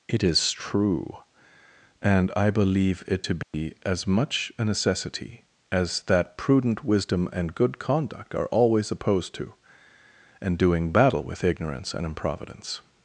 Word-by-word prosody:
"It 115 -3 -1
is 85 -5 +5
true; 100 -3 -2 0.8
and 95 -2 +3
I 105 0 +3
believe 95 -3 +2
it 95 -1 -2
to 95 - -1
be 80 0 -7
as 95 -2 -2
much 105 +10 +1
a 115 - 0
necessity 105 -2 -2 0.3
as 90 -2 0
that 90 -1 +1
prudent 125 -5 +2
wisdom 95 -3 +1
and 85 -2 -4
good 125 +1 +1
conduct 145 -1 -3
are - - -1
always 110 -3 +3
opposed 95 -5 -1
to, - - -10 0.9
and 90 -3 -1
doing 85 -3 +2
battle - - +5
with - - -6
ignorance 75 -6 -2
and 85 - -5
improvidence. 80 -1 -7
95 Hz, 145 wpm, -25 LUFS, 90-105 Hz, 0.9 s, is